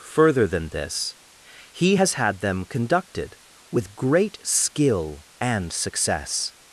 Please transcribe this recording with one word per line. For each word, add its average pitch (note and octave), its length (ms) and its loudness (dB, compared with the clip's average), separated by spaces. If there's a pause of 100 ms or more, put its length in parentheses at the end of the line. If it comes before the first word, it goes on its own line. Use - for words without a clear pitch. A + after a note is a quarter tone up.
Further C#3+ 460 4
than D#2+ 220 -2
this, - 460 -6 (560)
he F#3 240 2
has F#3+ 220 2
had G#2 260 -2
them F#2+ 240 -2
conducted A#2+ 720 -4 (340)
with G2+ 240 -4
great E3+ 480 0
skill E2+ 840 0 (140)
and G#2 320 -2
success. - 800 -4 (180)